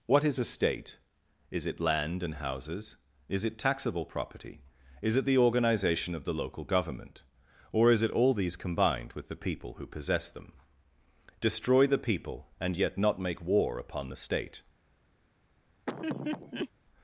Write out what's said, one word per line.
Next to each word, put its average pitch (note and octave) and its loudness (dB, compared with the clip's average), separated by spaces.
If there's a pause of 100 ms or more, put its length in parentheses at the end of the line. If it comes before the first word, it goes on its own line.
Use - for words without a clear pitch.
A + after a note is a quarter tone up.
What C#3+ 6
is D3 2
a B2 2
State? - 0 (540)
Is E2+ -4
it D#2+ -4
land D#2+ 0
and D#2+ -4
houses? C#2+ -8 (320)
Is G2 0
it A2 -2
taxable A2 -2
property? - -8 (400)
Is A2 2
it C3 2
the C3+ 4
organization A2+ 2
of C#2+ -8
the F2 -2
local D2 -4
government? E2 -4 (480)
Or A#2 6
is A2 6
it A2 2
all B2 4
these F#2+ 0
combined D#2+ 0
with C#2+ -10
the E2 -8
people D2+ -6
who C#2+ -8
possess D#2 -2
them? - -14 (880)
Destroy B2+ 4
the C3+ 2
people, C#2+ -4 (120)
and F#2 0
yet F2+ 0
not G2+ 2
make F2+ -4
war E2+ 2
upon C2+ -6
the C#2 -8
State! - -2 (2500)